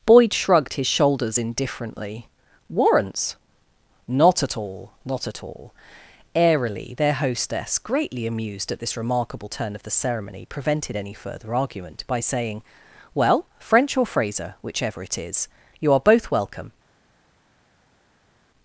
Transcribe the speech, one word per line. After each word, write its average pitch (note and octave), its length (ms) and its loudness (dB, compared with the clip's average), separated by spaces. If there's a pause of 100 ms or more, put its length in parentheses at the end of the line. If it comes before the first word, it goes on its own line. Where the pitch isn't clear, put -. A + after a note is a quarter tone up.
Boyd A#3 280 8
shrugged E3 400 2
his C3 140 -4
shoulders C3 500 2
indifferently: A2+ 880 -6 (440)
"Warrants!" G3+ 680 0 (720)
"Not D3+ 340 4
at - 140 -4
all! F#2+ 380 -10 (100)
Not B2+ 240 -6
at - 160 -10
all!" - 300 -14 (600)
airily. B2+ 600 2
Their D3 160 2
hostess, B2+ 680 -2
greatly C3+ 480 -4
amused A2+ 460 -4
at A2+ 60 -4
this - 180 -6
remarkable A#2 540 -4
turn G#2 260 -6
of - 60 -12
the - 80 -12
ceremony, G#2 560 -2
prevented D3+ 500 -4
any G2+ 180 -6
further - 400 -10
argument G2+ 540 -4
by A#2+ 140 -2
saying: A2+ 420 -2 (500)
"Well, D#3 340 2 (100)
French C4 400 2
or B3+ 100 2
Fraser, G#2 540 -2
whichever A2 420 -6
it - 160 -6
is, F2 300 -6 (320)
you D3 140 4
are C3+ 60 6
both A3 300 4
welcome. G#2 440 -4 (1900)